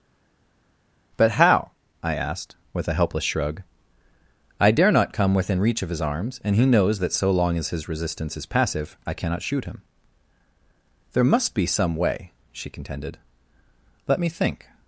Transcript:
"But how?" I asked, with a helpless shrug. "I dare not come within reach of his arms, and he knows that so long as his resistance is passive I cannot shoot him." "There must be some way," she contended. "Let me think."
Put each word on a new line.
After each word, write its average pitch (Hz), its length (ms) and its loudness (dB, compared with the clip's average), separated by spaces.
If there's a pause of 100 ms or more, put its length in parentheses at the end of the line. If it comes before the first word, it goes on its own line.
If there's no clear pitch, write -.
(1160)
"But 113 160 4
how?" 151 380 4 (320)
I 80 140 -2
asked, 73 400 -6 (180)
with 87 140 -2
a 80 100 -2
helpless 82 260 0
shrug. 78 380 -4 (960)
"I 107 120 6
dare 165 180 4
not 127 240 2
come 98 220 2
within 92 240 0
reach 113 240 0
of 82 60 -6
his 80 120 -4
arms, 80 420 -4
and 101 120 2
he 123 100 4
knows 107 320 4
that 90 140 -2
so 98 180 0
long 87 260 2
as 80 140 -4
his 80 180 -6
resistance 80 480 -6
is 78 120 -10
passive - 580 -2
I 80 80 -4
cannot 85 300 -4
shoot 143 220 -4
him." - 180 -12 (1300)
"There 123 120 2
must 202 300 2
be 87 140 0
some 85 260 -2
way," 82 400 -4 (180)
she - 180 -12
contended. 71 500 -10 (880)
"Let 143 120 0
me 170 80 -2
think." - 420 -4 (180)